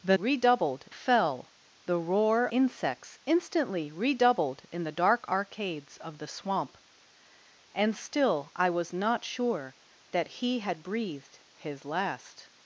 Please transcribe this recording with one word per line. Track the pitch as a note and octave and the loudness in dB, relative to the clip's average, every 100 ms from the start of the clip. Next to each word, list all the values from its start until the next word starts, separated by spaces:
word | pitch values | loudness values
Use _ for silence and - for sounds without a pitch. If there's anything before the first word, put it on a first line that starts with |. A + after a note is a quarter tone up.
The | F3+ | 2
redoubled | F#3+ G#3+ C#4 A#3+ B3 D#3+ C3 - | 2 2 4 4 4 2 -2 -12
fell, | - - A#3+ E3 B2+ - _ _ _ - | -8 2 4 4 -2 -10 _ _ _ -2
the | F3 | -2
roar | E3 G3 A3 A3+ B3 | 2 2 4 2 2
insects | A#3+ C4 - D3+ B2 - - - | 2 2 2 -4 -4 -12 -12 0
instantly | E4+ - E4+ A#3+ F#3 D3 | 0 2 -2 0 -2 -4
redoubled | D#3 B3+ B3+ B3 A3+ D3 C#3 - | -2 -2 4 4 4 0 -4 -10
in | F3 | -6
the | D#3+ | -4
dark | D#3 F3+ A#3 - | 0 2 2 0
arcades | F#3+ G3+ - G3 D#3 C#3+ - | -2 -2 -6 -6 -6 -10 -14
of | D#3+ D3+ | -14 -10
the | D3+ | -12
swamp; | - F#3+ F#3+ C#3 - _ _ _ _ - - - _ _ | -10 -4 -2 -4 -10 _ _ _ _ -20 -20 -20 _ _
and | - G#3+ G#3+ | 0 0 0
still | - D4 C4 D#3 C#3+ | -6 0 2 2 -2
I | - F3+ | 0 2
was | F3 E3+ | 2 -2
not | F3 G#3 A#3 | -2 0 -2
sure | - - A#3+ F3+ C3 - - - - | -4 -2 -2 -2 -6 -16 -20 -20 -4
that | F3 D#3+ | -4 -4
he | - B3 B3 | -4 -4 -2
had | G3+ D#3+ | -4 -6
breathed | E3+ A3 G#3 C#3+ - - _ | -4 -4 -4 -8 -14 -20 _
his | - D#3 C#3 | -12 -10 -8
last. | C#3+ E3 F#3+ B2+ - - - _ | -4 -2 -2 -6 -12 -20 -20 _